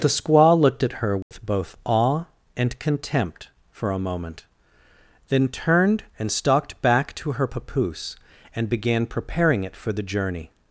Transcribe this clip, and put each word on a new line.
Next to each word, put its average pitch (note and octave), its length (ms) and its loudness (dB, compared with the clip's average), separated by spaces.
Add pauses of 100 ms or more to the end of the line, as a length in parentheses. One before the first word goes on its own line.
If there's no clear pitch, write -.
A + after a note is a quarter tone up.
The D3 60 0
squaw D#3 520 4
looked C#3 220 2
at - 220 -2
her G2+ 120 0
with - 300 -10
both G2 400 -4
awe B2+ 400 2 (320)
and B2 220 -2
contempt C#3 720 -4 (200)
for - 220 -4
a F#2+ 80 -2
moment, F2 480 -6 (840)
then C3+ 180 2
turned F3+ 580 2 (120)
and A2 140 -6
stalked - 500 0
back B2+ 340 2
to D3 180 -6
her B2 140 -2
papoose - 720 -4 (400)
and A2+ 140 -2
began A2+ 380 0
preparing B2+ 560 0
it F#2+ 120 -10
for - 180 -6
the G2+ 100 -4
journey. F#2+ 500 -4 (180)